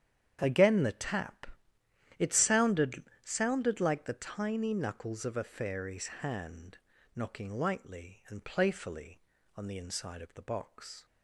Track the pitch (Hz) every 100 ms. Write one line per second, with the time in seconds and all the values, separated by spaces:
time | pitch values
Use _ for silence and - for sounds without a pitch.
0 | _ _ _ - 139 131 202 214 123 -
1 | - 208 - _ - - _ _ _ _
2 | _ - 170 - - 220 233 175 139 -
3 | - _ - - 226 262 240 214 175 147
4 | - 123 - - 208 220 220 214 120 -
5 | 113 110 123 117 110 - 107 95 95 92
6 | - - 143 110 82 85 90 - _ _
7 | _ - 110 - 98 107 175 190 - 90
8 | 87 95 - 104 - - 190 185 - 78
9 | 80 - _ _ _ - 101 98 87 -
10 | 95 87 85 - 92 113 - - - -
11 | _ _